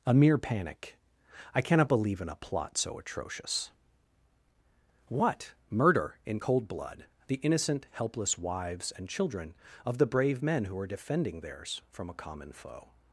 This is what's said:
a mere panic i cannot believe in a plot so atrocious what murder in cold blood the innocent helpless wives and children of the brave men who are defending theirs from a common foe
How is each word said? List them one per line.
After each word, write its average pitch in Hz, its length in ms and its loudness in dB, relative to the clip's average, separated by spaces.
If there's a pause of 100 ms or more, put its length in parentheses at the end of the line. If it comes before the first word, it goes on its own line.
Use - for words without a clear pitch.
a 123 60 6
mere 147 240 8
panic 98 600 -6 (560)
i 127 80 4
cannot 160 260 6
believe 104 340 2
in 85 80 -4
a 76 60 -8
plot - 420 -4
so - 200 -4
atrocious - 720 -8 (1400)
what - 460 0 (160)
murder 113 560 4
in 107 140 -4
cold 123 320 0
blood 73 360 -8 (240)
the 135 80 0
innocent 151 540 0
helpless 110 480 -4
wives 90 520 -4
and 92 160 -12
children 95 480 -4 (300)
of 123 140 -2
the 139 80 6
brave 131 340 2
men 147 240 0
who 95 140 -6
are 98 80 -4
defending 101 540 -4
theirs - 500 -12
from 90 180 -8
a 85 60 -12
common 73 380 -12
foe - 360 -16 (240)